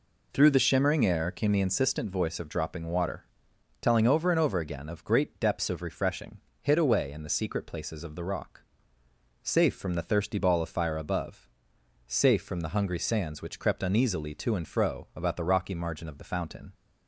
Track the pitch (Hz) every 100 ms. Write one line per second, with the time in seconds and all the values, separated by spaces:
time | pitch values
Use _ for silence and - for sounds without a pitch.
0 | _ _ _ - 147 135 - 131 143 156
1 | 101 82 85 - 107 101 95 - 131 -
2 | 110 92 82 - 80 90 80 85 82 87
3 | 80 - _ _ _ _ _ _ 127 117
4 | 113 156 175 165 151 95 78 69 73 85
5 | - 117 151 _ 107 - - 85 85 -
6 | 95 - - - _ _ - 151 147 101
7 | 69 76 78 - 107 - - 82 - 78
8 | 78 80 87 90 - - _ _ _ _
9 | _ _ _ _ - 165 160 - 92 87
10 | - 104 - 101 92 85 82 - 82 78
11 | 78 95 73 - _ _ _ _ _ _
12 | _ - 135 104 - 90 82 104 98 87
13 | - 110 80 80 82 - 110 98 92 104
14 | 127 90 78 73 120 101 80 - 98 64
15 | - - 87 82 85 92 - 87 85 82
16 | 80 69 - 90 87 - - - _ _